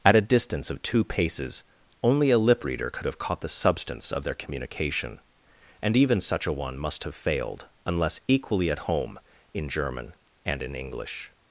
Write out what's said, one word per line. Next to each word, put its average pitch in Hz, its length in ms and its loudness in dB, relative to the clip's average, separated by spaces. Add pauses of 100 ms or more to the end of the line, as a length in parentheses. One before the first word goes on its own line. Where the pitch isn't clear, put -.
At 104 120 8
a 107 60 10
distance 107 480 0
of 69 120 -6
two 113 220 0
paces 80 600 -2 (400)
only 139 280 4
a 120 80 6
lip 113 260 4
reader 62 260 -4
could - 200 -10
have - 120 -6
caught - 220 -4
the 80 80 -6
substance - 640 0
of 73 120 -4
their 71 120 -4
communication, 65 840 -6 (640)
and 110 160 2
even 127 240 4
such - 240 0
a 82 80 0
one 67 240 -4
must 73 280 -4
have 76 100 -6
failed 62 500 -2 (200)
unless 82 420 0
equally 104 440 2
at 73 100 -2
home 64 380 -2 (360)
in 78 140 -4
German 65 440 -4 (320)
and 69 160 -2
in 67 140 -6
English. 64 580 -10 (180)